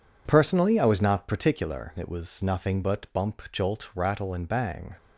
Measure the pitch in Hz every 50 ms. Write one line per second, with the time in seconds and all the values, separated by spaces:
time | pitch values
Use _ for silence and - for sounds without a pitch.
0 | _ - _ _ _ - - 156 147 - - 180 180 208 226 214 147 113 107 92
1 | 104 101 101 101 - - 107 - - 160 147 - 90 80 73 64 55 - - 87
2 | 87 - 85 85 85 - - - 98 95 92 90 - 98 95 95 87 95 101 -
3 | - _ _ 90 98 107 - - - - - - 95 92 107 - - - - 90
4 | 87 95 101 98 101 95 90 87 87 80 107 123 127 95 76 - 85 - 92 -
5 | _ _ _